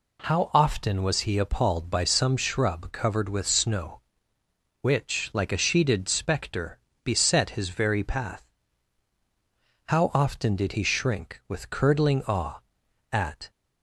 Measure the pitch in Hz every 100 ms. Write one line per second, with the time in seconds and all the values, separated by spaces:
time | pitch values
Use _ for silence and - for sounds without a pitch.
0 | _ _ - 165 - 147 151 - 110 98
1 | 95 - 104 101 98 - 113 85 85 90
2 | 87 - 131 131 - - 120 85 - -
3 | 113 107 101 101 - - 120 104 85 -
4 | _ _ _ _ _ _ _ _ 123 139
5 | - - - 110 95 95 - 170 147 104
6 | 95 - - 151 - 95 85 - _ _
7 | - 110 - 165 110 - 90 - 107 104
8 | 98 135 110 - _ _ _ _ _ _
9 | _ _ _ _ _ _ _ _ - 160
10 | 175 139 143 - 117 98 98 - 98 -
11 | 131 98 82 - _ 95 - - 135 147
12 | 151 135 - 98 78 - _ _ _ _
13 | _ 107 82 - - _ _ _